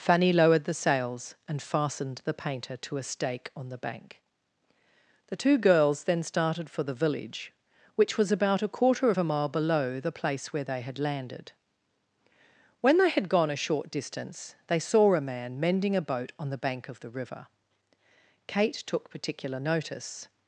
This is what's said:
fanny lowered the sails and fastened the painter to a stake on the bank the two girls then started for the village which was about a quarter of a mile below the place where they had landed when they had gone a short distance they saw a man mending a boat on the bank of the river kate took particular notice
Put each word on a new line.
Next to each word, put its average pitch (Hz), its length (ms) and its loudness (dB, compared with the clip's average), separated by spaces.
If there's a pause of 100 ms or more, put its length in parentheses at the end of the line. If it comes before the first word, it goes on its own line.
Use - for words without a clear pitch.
fanny 180 320 4
lowered 160 320 6
the 175 80 -4
sails 123 640 -2 (120)
and 147 140 -4
fastened 139 640 -4
the 151 80 -2
painter 135 420 -6
to - 220 -10
a 135 60 -6
stake - 520 -6
on 131 140 -10
the 127 80 -10
bank - 460 -12 (1040)
the - 80 -8
two 269 240 2
girls 160 460 6
then 170 180 2
started 160 480 -2
for - 100 -6
the 135 140 -4
village 127 580 -4 (400)
which - 240 2
was 202 140 2
about 196 320 2
a 214 40 -2
quarter 247 440 4
of 185 80 4
a 180 80 2
mile 147 240 0
below 147 500 0
the 156 140 -4
place 139 400 -4
where 147 100 -2
they 131 200 -6
had 127 180 -8
landed 139 500 -6 (1300)
when 294 180 6
they 370 120 6
had 202 180 0
gone 160 240 2
a 143 60 -4
short - 340 -2
distance - 640 -8 (140)
they 170 100 2
saw 208 360 6
a 156 60 2
man 127 380 -8
mending 190 380 2
a 170 100 -2
boat 123 320 -4
on 143 100 -6
the 135 80 -4
bank 127 300 -4
of 131 140 -14
the 123 80 -12
river 123 380 -10 (1000)
kate - 340 0
took - 300 -6
particular 143 480 -6
notice 151 720 -4 (180)